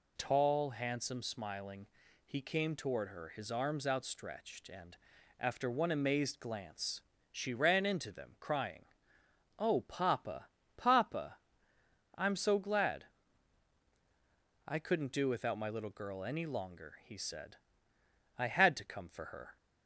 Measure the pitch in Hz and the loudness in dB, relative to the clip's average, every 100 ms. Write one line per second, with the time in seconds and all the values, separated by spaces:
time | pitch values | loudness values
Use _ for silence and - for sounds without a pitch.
0 | _ - - 139 143 147 147 117 120 120 | _ -12 4 6 6 4 0 -2 -2 -2
1 | - 127 - - 104 101 98 98 104 _ | -4 -4 -4 -4 -4 -4 -6 -10 -12 _
2 | - _ _ 139 - 160 156 151 139 120 | -20 _ _ -6 -2 0 0 0 0 0
3 | 101 95 82 - 104 117 139 151 135 131 | -2 -6 -10 -10 -4 -2 0 0 0 0
4 | - - 92 69 - - - 95 87 85 | -2 -8 -8 -10 -12 -16 -14 -14 -14 -20
5 | _ - - - 123 - 127 123 170 151 | _ -20 -20 -4 -4 -2 -2 0 2 2
6 | 139 143 139 - 123 107 85 - - - | 4 4 2 -2 -6 -6 -6 -8 -6 -6
7 | _ _ _ - - 117 156 190 196 185 | _ _ _ -8 -4 4 6 6 4 0
8 | 110 87 65 - - 147 110 - - _ | -4 -10 -14 -14 -2 0 0 -6 -20 _
9 | _ - _ _ _ - 220 151 - - | _ -20 _ _ _ -2 2 2 0 0
10 | 180 143 - 71 - _ _ - 240 254 | 2 2 0 -10 -12 _ _ 0 6 6
11 | - 101 73 - _ _ _ _ _ _ | 6 -4 -6 -14 _ _ _ _ _ _
12 | _ - 190 196 - 202 196 208 170 73 | _ -2 -2 2 2 2 2 2 2 0
13 | - _ _ _ _ _ _ _ _ _ | -10 _ _ _ _ _ _ _ _ _
14 | _ _ _ _ _ _ - 156 - 170 | _ _ _ _ _ _ -4 -4 2 0
15 | 139 143 135 117 120 104 107 110 107 - | 2 2 2 2 0 0 -2 -2 -6 -6
16 | 101 95 98 156 165 123 92 85 78 - | -6 -4 -4 -2 -2 -2 -4 -8 -14 -16
17 | - 101 - 78 73 - _ _ _ _ | -14 -8 -8 -8 -12 -16 _ _ _ _
18 | _ _ _ - 123 160 190 131 - 104 | _ _ _ -4 -2 6 6 6 -8 -10
19 | 87 - 78 82 64 - _ _ | -10 -10 -10 -10 -12 -18 _ _